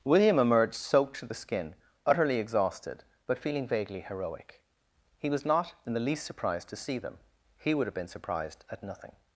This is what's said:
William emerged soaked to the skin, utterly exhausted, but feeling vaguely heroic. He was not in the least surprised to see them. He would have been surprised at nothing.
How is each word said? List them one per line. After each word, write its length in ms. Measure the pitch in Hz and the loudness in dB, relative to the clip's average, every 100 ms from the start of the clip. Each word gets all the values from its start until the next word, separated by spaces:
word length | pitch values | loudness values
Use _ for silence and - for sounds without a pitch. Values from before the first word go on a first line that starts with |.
William 360 | 139 170 214 160 | 6 6 8 6
emerged 340 | 120 117 113 | 6 6 4
soaked 460 | - - 139 139 - | -2 4 4 4 -6
to 80 | 120 | -10
the 80 | |
skin, 400 | - - 101 80 90 _ _ - | -10 -4 -6 -6 -12 _ _ 2
utterly 300 | 170 151 123 | 2 2 0
exhausted, 640 | 110 110 95 - - - _ _ - | 0 0 0 -2 -12 -12 _ _ -6
but 100 | 127 | -4
feeling 300 | 151 147 123 | -2 -6 -2
vaguely 340 | 113 101 95 | -4 -4 -10
heroic. 580 | - 95 90 78 - _ _ _ _ _ _ _ | -10 -8 -8 -10 -16 _ _ _ _ _ _ _
He 100 | 147 | -4
was 160 | 143 | -2
not 300 | 151 160 175 - | 2 0 0 -12
in 80 | - | -6
the 60 | 117 | -2
least 260 | 123 151 | -2 -4
surprised 440 | - - 104 87 - | -6 -4 -4 -4 -6
to 60 | |
see 220 | 104 - 123 | -12 -8 -6
them. 220 | 69 - _ _ _ _ | -8 -12 _ _ _ _
He 160 | 151 | -2
would 100 | 151 | -2
have 80 | 107 | -2
been 140 | 92 87 | -4 -8
surprised 580 | 87 - 82 78 - - | -10 -6 -4 -6 -12 -14
at 100 | - | -12
nothing. 300 | 98 - - _ _ | -10 -12 -16 _ _